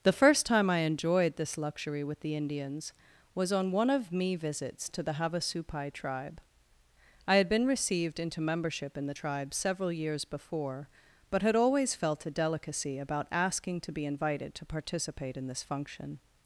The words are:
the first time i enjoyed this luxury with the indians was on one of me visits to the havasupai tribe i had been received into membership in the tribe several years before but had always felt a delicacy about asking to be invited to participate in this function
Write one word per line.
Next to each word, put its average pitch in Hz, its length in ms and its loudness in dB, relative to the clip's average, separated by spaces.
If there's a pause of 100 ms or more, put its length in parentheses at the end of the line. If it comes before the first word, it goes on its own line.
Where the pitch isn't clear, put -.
the 185 100 8
first 285 340 6
time 214 200 4
i 175 120 4
enjoyed 160 560 2
this 160 240 -4
luxury 147 440 -4
with 147 180 -6
the 151 140 -4
indians 147 560 -4 (440)
was 185 180 0
on 190 180 2
one 220 200 2
of 247 200 0
me 185 240 0
visits 151 540 -6
to - 140 -6
the 156 100 -2
havasupai 160 800 -4
tribe 143 500 -8 (840)
i 190 80 6
had 196 160 6
been 226 160 4
received 180 520 2
into 165 220 -4
membership 160 560 -2
in 143 120 -2
the 143 60 -4
tribe 143 440 -4
several 185 360 0
years 156 320 -2
before 143 640 -6 (440)
but 190 100 2
had 214 140 4
always 262 400 4
felt 156 320 0
a 156 40 -4
delicacy 156 680 -2
about 147 320 -2
asking 180 500 0
to - 100 -10
be 151 140 -4
invited 143 500 -2
to - 120 -12
participate 151 680 -6
in 131 120 -6
this 127 160 -6
function 143 560 -6 (260)